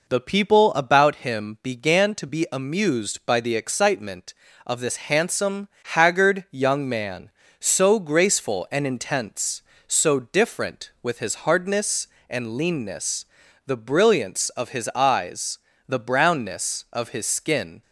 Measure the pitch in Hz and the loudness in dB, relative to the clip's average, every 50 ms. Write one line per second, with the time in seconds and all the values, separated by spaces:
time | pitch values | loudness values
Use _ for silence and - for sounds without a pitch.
0 | _ _ 127 123 - - - 196 208 - 214 214 214 208 - 143 131 - 143 139 | _ _ -2 -2 -2 0 0 0 4 6 6 6 6 6 2 -2 0 4 6 6
1 | 147 151 139 - - 135 117 107 104 104 107 _ - 127 127 117 120 151 165 185 | 6 6 2 0 -4 -4 -4 -4 -4 -8 -10 _ -8 -8 -8 -2 0 2 4 4
2 | 202 208 208 - - 135 135 160 160 - - 135 135 139 156 196 214 185 135 117 | 4 2 -2 -8 -10 -8 -4 -4 -4 -4 -4 -8 -6 -4 -2 0 0 0 0 0
3 | 104 98 - - _ - 120 120 117 120 113 110 - - - - 202 208 196 - | -4 -6 -10 -8 _ 0 0 0 0 -2 -4 -4 -4 -6 -2 0 2 2 0 -2
4 | 107 101 92 90 _ - - _ _ _ _ _ _ - 123 120 123 120 - - | -6 -12 -12 -14 _ -20 -20 _ _ _ _ _ _ -8 -6 -4 -4 -6 -6 -8
5 | - - 147 151 170 180 - - 202 202 196 202 202 _ _ _ _ - - 165 | -2 0 2 2 2 0 -2 -2 -2 -2 -4 -6 -10 _ _ _ _ -2 4 6
6 | 165 175 175 185 190 196 196 190 180 _ - 131 131 131 139 147 143 131 123 110 | 6 6 6 6 4 4 4 0 -6 _ -4 0 2 2 2 0 -2 -4 -4 -4
7 | 104 98 92 87 - 107 _ _ _ _ _ _ - - - - 190 196 214 226 | -4 -6 -8 -10 -14 -20 _ _ _ _ _ _ -2 -2 2 4 4 4 4 2
8 | 175 147 147 165 185 208 - - - - 104 90 87 _ - 143 143 135 131 120 | 0 2 2 4 4 4 2 -2 -2 -4 -4 -4 -4 _ -4 -4 -2 -2 -4 -6
9 | - - 151 135 113 98 _ - - - - - _ _ _ _ _ _ - - | -4 -4 -4 -4 -4 -6 _ -8 -6 -6 -6 -8 _ _ _ _ _ _ -2 2
10 | - 160 143 135 120 _ - 175 233 - - - 113 90 - _ - - _ _ | 2 2 2 2 -2 _ 0 0 0 2 -2 -6 -6 -6 -6 _ -20 -20 _ _
11 | - 123 117 - - 101 - - - 156 165 180 180 190 202 208 208 - - - | -6 -6 -4 -4 -6 -6 -6 -4 0 0 0 2 0 -2 -2 -2 -2 -2 -4 -6
12 | - _ _ _ _ _ - 123 120 113 113 127 160 175 170 143 113 98 87 71 | -6 _ _ _ _ _ -8 -8 -6 -6 -6 -4 -2 -2 -2 -4 -6 -8 -10 -8
13 | - - - - - _ _ _ _ _ _ _ _ - 135 117 110 123 139 165 | -6 -6 -8 -8 -10 _ _ _ _ _ _ _ _ -6 -6 -6 -4 0 2 4
14 | 208 233 208 147 107 95 90 - - - - 123 123 - - 127 104 - - 123 | 6 6 4 2 0 -4 -6 -6 -6 -6 -4 -6 -8 -6 -6 -8 -8 -6 -2 2
15 | 135 139 123 101 90 87 80 - - - - _ _ _ _ _ _ - 131 127 | 2 2 2 2 -2 -6 -10 -10 -10 -10 -10 _ _ _ _ _ _ -6 -6 -6
16 | 110 120 127 131 151 175 170 143 113 98 85 90 - - - - - _ - 120 | -4 -2 2 4 4 4 2 0 -4 -8 -8 -8 -8 -8 -8 -8 -12 _ -8 -8
17 | 117 - - 113 101 - - - _ - 156 127 95 82 87 104 _ _ | -8 -6 -8 -8 -6 -4 -6 -4 _ -2 -2 -2 -2 -6 -14 -20 _ _